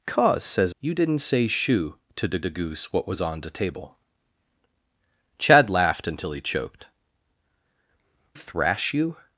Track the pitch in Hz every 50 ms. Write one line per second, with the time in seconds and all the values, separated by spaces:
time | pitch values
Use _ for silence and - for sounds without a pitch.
0 | _ - - - 240 202 127 - - - - - 98 90 87 _ - 151 170 170
1 | 170 156 156 147 147 - 139 123 120 110 - - - - 127 98 80 73 - _
2 | _ _ _ - - 90 92 87 85 92 78 90 85 82 78 - - - - 90
3 | - - 95 - 90 82 80 80 78 82 - - 107 90 73 - - - _ _
4 | _ _ _ _ _ _ _ _ _ _ _ _ _ _ _ _ _ _ _ _
5 | _ _ _ _ _ _ _ - - - 151 147 135 107 92 90 87 82 78 -
6 | - - 80 73 - 78 76 71 - - - 78 55 - _ _ - - _ _
7 | _ _ _ _ _ _ _ _ _ _ _ _ _ _ _ _ _ _ _ _
8 | _ _ _ _ _ _ _ - - - - 85 73 85 90 - - - - 147
9 | 160 165 160 - - _ _